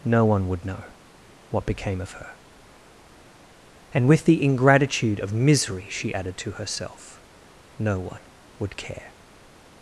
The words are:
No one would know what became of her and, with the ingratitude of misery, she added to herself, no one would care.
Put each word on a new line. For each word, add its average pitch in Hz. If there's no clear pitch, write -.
No 117
one 101
would 90
know 98
what 107
became 98
of 90
her -
and, 127
with 156
the 165
ingratitude 135
of 101
misery, 113
she -
added 92
to -
herself, -
no 104
one -
would 101
care. -